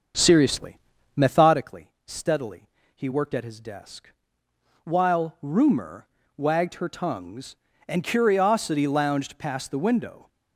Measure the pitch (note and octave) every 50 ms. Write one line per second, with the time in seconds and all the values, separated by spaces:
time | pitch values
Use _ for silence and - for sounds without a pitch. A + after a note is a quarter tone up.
0 | _ _ _ - - - F3 D#3 C#3+ A#2+ - - - - - _ _ _ _ _
1 | _ _ _ C#3+ C#3 C3 - - D#3 D#3+ D#3+ C#3+ - - - F2 D#2 _ _ _
2 | _ - - - - - D#3+ C#3+ B2+ G#2+ F2+ E2+ _ _ _ _ _ _ _ _
3 | C#3 C3 B2+ D3 D3 C#3+ - B2 A2+ A#2 A2 A2 A2+ A2+ G2+ F#2 - - - -
4 | _ - _ _ _ _ _ _ _ _ _ _ _ _ _ _ _ E3 D#3+ F3+
5 | F#3 F3+ F3 E3+ E3 D#3+ _ _ - C#3+ D#3 G#3 D4 D4+ G3 A#2+ F2+ D2+ E2 G#2+
6 | _ _ _ _ _ _ _ - C#3+ D3 D#3+ E3 F3+ E3+ - - F3+ E3+ - -
7 | F#3 E3 B2 G2 F2+ F2 G2 B2 C3+ - - _ _ _ _ _ _ - D3 F3+
8 | - - - A#3 A#3 G#3+ G3 F#3+ F#3+ G3+ A3+ G#3+ - - D#3 D3 C#3+ C#3+ C#3 D3
9 | D3 C#3+ C#3+ C#3 C3+ - - _ - D3+ C3 C3+ - - - C3+ D#3+ A3 B3 G#3+
10 | C3 F2 F2+ - - _ _ _ _ _ _